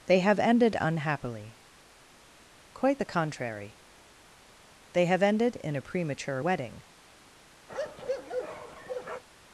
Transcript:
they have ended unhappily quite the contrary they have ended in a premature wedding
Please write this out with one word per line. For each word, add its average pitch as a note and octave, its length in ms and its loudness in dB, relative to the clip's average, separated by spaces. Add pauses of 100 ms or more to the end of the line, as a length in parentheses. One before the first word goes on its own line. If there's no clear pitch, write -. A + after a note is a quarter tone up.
they F#3 120 6
have F#3+ 200 4
ended A#3 420 4
unhappily C#3 760 -4 (1120)
quite C4+ 280 2
the G3 60 0
contrary A#2 760 -4 (1120)
they F3 140 4
have F3+ 140 4
ended G#3+ 360 4
in D3 180 -4
a C3 60 -2
premature C#3+ 600 -4
wedding C3+ 460 -4 (2750)